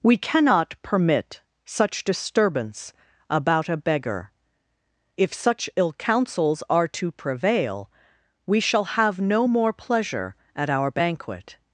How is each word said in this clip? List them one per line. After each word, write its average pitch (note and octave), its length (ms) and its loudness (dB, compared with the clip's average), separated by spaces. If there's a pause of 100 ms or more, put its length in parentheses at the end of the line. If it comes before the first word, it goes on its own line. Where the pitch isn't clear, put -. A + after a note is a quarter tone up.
We A#3 140 6
cannot B3+ 640 2
permit E3 600 0 (220)
such - 400 -2
disturbance D#3 880 -2 (380)
about D#3 400 0
a E3+ 80 -2
beggar; B2 540 -4 (840)
if F#3 160 0
such - 440 -2
ill E3+ 180 0
counsels F#3+ 800 0
are E3+ 160 2
to E3+ 240 -6
prevail C3 800 -2 (560)
we G#3 120 2
shall G#3 380 0
have G#3 240 2
no G#3 260 2
more A#3 280 2
pleasure B2+ 640 -4 (180)
at D3 140 -2
our C#3 200 0
banquet." C#3+ 680 -4 (160)